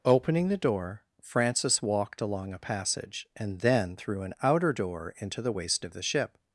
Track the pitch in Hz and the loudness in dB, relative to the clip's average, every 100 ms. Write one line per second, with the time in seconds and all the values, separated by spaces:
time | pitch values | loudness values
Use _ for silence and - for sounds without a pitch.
0 | 127 127 - 165 180 196 139 98 90 104 | 6 4 6 2 2 2 0 0 -4 -10
1 | _ _ - 123 120 123 131 - 110 104 | _ _ -2 0 2 0 0 0 2 2
2 | 101 - 107 98 95 92 - 104 92 - | 0 -4 -4 -4 -6 -8 -4 -4 -2 -4
3 | 98 - - - 107 92 117 127 90 90 | -6 -12 -12 -8 -6 2 4 4 2 -6
4 | - 98 95 - 131 165 170 117 92 85 | -6 -4 -6 0 2 4 2 0 -4 -4
5 | 82 - 101 - 120 101 85 - 90 92 | -10 -8 -8 -4 -4 -4 -2 -4 -4 -8
6 | - 147 113 _ _ | -2 -2 -2 _ _